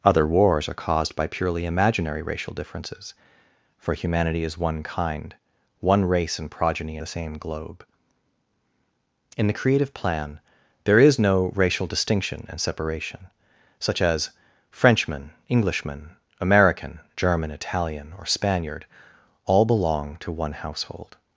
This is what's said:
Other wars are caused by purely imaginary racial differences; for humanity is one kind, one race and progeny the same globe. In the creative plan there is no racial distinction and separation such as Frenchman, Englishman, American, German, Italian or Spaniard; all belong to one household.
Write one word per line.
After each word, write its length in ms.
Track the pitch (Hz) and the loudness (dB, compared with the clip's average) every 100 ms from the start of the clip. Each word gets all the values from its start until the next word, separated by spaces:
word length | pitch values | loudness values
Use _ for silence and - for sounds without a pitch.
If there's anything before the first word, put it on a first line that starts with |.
Other 220 | 101 80 | 6 4
wars 420 | 78 85 101 78 - | 4 4 4 4 -2
are 60 | |
caused 420 | 78 - 80 78 | -8 -2 -2 -2
by 120 | - 78 | -4 -6
purely 380 | - 90 85 | -2 -4 -2
imaginary 580 | 85 87 104 113 78 78 | -2 2 2 2 -4 -6
racial 320 | 80 80 - | -6 -8 -8
differences; 580 | 90 76 85 90 - - - _ _ _ _ _ _ | -10 -10 -10 -12 -14 -18 -20 _ _ _ _ _ _
for 160 | - | -4
humanity 500 | 80 87 85 82 82 | -2 0 0 0 0
is 140 | 80 80 | -4 -4
one 240 | 82 80 | -4 -4
kind, 540 | 76 - 85 76 - - _ _ _ _ | -6 -4 -4 -4 -10 -18 _ _ _ _
one 260 | 92 101 | 2 4
race 340 | 90 90 82 - | 4 2 0 -6
and 100 | 78 | -8
progeny 480 | - 82 85 80 78 | -2 -2 -2 -8 -10
the 140 | 78 | -10
same 260 | 85 82 78 | -8 -8 -8
globe. 440 | 82 78 78 78 - _ _ _ _ _ _ _ _ _ _ _ _ _ _ - | -8 -8 -10 -16 -20 _ _ _ _ _ _ _ _ _ _ _ _ _ _ 0
In 100 | 104 | 0
the 120 | 104 | 2
creative 340 | 131 139 139 | 2 2 0
plan 440 | - 95 80 76 73 _ _ _ _ | -2 -2 -2 -6 -12 _ _ _ _
there 160 | - 107 | 4 8
is 180 | 147 131 | 8 6
no 340 | 101 95 92 | 4 4 0
racial 320 | 90 92 - 90 | 2 2 2 -4
distinction 580 | 92 - 104 - - - | -4 0 0 -2 -10 -12
and 140 | 80 | -6
separation 600 | - 82 80 80 - - 92 _ _ _ _ _ | -6 -4 -4 -4 -8 -14 -20 _ _ _ _ _
such 220 | - 101 | -4 0
as 280 | 87 80 - _ _ _ _ | 0 0 -4 _ _ _ _
Frenchman, 640 | - 127 110 - 71 73 _ _ | 4 6 6 0 -8 -12 _ _
Englishman, 640 | 120 98 - 76 71 78 - _ _ | 0 2 -2 -8 -10 -16 -20 _ _
American, 600 | 92 101 95 85 69 - _ - | 4 6 6 4 -10 -14 _ -2
German, 320 | 90 85 78 | 0 2 -2
Italian 640 | 76 - 90 82 76 73 90 | -8 -6 -4 -4 -6 -12 -14
or 80 | 87 | -6
Spaniard; 580 | - 101 92 78 76 - - - _ _ _ - | -2 0 0 -2 -10 -14 -20 -20 _ _ _ 2
all 180 | 95 | 4
belong 540 | 110 113 82 78 73 78 | 4 2 2 0 -4 -10
to 100 | - | -10
one 220 | 80 78 | -6 -6
household. 640 | 76 80 80 - - - - _ | -6 -10 -8 -10 -12 -16 -20 _